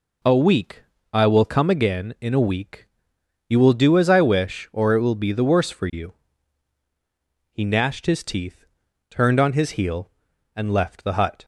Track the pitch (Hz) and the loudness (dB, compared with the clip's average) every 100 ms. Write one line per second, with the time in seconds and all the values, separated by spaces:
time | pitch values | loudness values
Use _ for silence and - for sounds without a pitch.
0 | _ _ 127 131 170 151 - - _ _ | _ _ 0 2 4 2 -2 -20 _ _
1 | _ 110 107 107 110 - 160 175 110 92 | _ 0 4 4 2 0 0 0 -2 -2
2 | 101 - 117 135 110 92 98 - _ _ | -10 -10 -4 -2 0 -2 -8 -20 _ _
3 | _ _ _ _ _ 120 127 120 143 175 | _ _ _ _ _ 4 4 4 2 4
4 | 175 185 143 95 95 - - 110 107 113 | 4 4 4 0 -2 -10 -10 -2 0 2
5 | 120 107 104 104 127 175 - - 92 82 | 0 -2 -4 -2 0 0 0 -6 -8 -8
6 | 85 _ _ _ _ _ _ _ _ _ | -14 _ _ _ _ _ _ _ _ _
7 | _ _ _ _ _ - 104 107 131 - | _ _ _ _ _ -8 -2 0 -2 -4
8 | - 165 - 95 90 _ _ _ _ _ | -4 -4 -4 -8 -8 _ _ _ _ _
9 | _ - 123 127 139 139 156 - 90 82 | _ -2 0 2 2 0 -4 -4 -4 -6
10 | 92 _ _ _ _ - 107 101 87 - | -10 _ _ _ _ -8 -2 -2 -2 -6
11 | 101 95 95 - | -6 -2 -2 -4